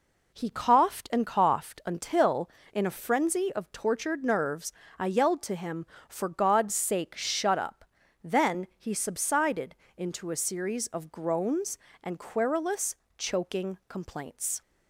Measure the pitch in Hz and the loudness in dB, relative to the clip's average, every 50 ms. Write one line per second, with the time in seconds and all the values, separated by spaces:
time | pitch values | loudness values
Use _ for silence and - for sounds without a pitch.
0 | _ _ _ _ _ _ _ - 254 220 _ - - - 240 262 320 403 - - | _ _ _ _ _ _ _ -6 -6 -6 _ -2 6 8 8 8 8 6 2 -8
1 | - - - 240 226 - - 208 185 165 131 - - - - - _ 185 175 170 | -6 -2 0 0 0 0 4 4 6 6 4 2 -2 -12 -20 -10 _ -6 -6 -6
2 | - - - 349 294 185 135 127 175 _ _ - - - _ 208 202 185 - - | -6 0 4 4 6 6 4 0 -2 _ _ -20 -20 -6 _ 0 0 0 -2 -6
3 | - - 233 262 311 330 - 359 381 392 - - 180 _ - - - 220 226 - | 0 0 2 2 2 2 0 0 -2 -2 -2 -4 -8 _ -14 -2 0 0 0 0
4 | - 311 320 294 262 247 220 190 151 139 147 165 - - _ - - - - - | -2 -4 -4 -2 0 0 2 2 0 -2 -4 -6 -8 -12 _ -14 -20 -20 -8 -4
5 | 190 185 185 226 269 320 359 285 - - 196 165 175 170 165 165 165 _ - - | -4 0 2 4 4 4 2 0 -4 -6 -6 -6 -4 -6 -6 -6 -8 _ -16 -20
6 | - _ - - 196 180 170 - 202 190 202 220 226 208 - - - - 208 180 | -20 _ -8 -6 -6 -6 0 2 4 4 4 4 2 2 -2 -4 -2 0 0 -2
7 | 165 _ - - - - - - - 196 190 160 87 - - _ - _ _ _ | -2 _ -8 -8 -4 -4 -2 0 2 2 2 2 0 -6 -8 _ -20 _ _ _
8 | _ _ _ _ - 165 185 269 320 220 170 180 185 _ _ _ - 233 208 - | _ _ _ _ -8 0 2 4 4 4 0 -2 -6 _ _ _ -6 -4 -4 -2
9 | - 214 180 - - - 285 294 311 311 233 165 131 - - _ _ _ _ - | -4 -4 -4 -4 -2 0 2 2 2 2 0 -2 -6 -8 -12 _ _ _ _ -6
10 | 180 180 165 - 190 170 165 151 - - 190 180 180 190 220 247 - - - 170 | -6 -6 -4 -6 -6 -4 -4 -2 -2 -4 -4 -2 -2 -2 -2 -4 -4 -6 -6 -8
11 | 160 156 - 170 160 170 165 165 180 226 285 349 403 - - _ _ - - _ | -8 -10 -14 -6 -2 0 0 0 2 0 0 0 -2 -4 -8 _ _ -20 -20 _
12 | - 180 175 - - - - 220 226 254 302 330 311 349 403 403 - - - _ | -10 -8 -8 -8 -10 -6 -2 0 0 2 0 0 -2 -2 -2 -2 -4 -6 -6 _
13 | _ _ _ - - - - 190 180 _ - 185 185 190 190 - _ _ - 190 | _ _ _ -8 -6 -2 -2 -2 -2 _ -4 -4 -4 -4 -8 -10 _ _ -10 -10
14 | 175 - - 151 143 - - _ - - - - _ _ _ _ _ | -10 -8 -10 -10 -10 -10 -10 _ -4 -4 -4 -6 _ _ _ _ _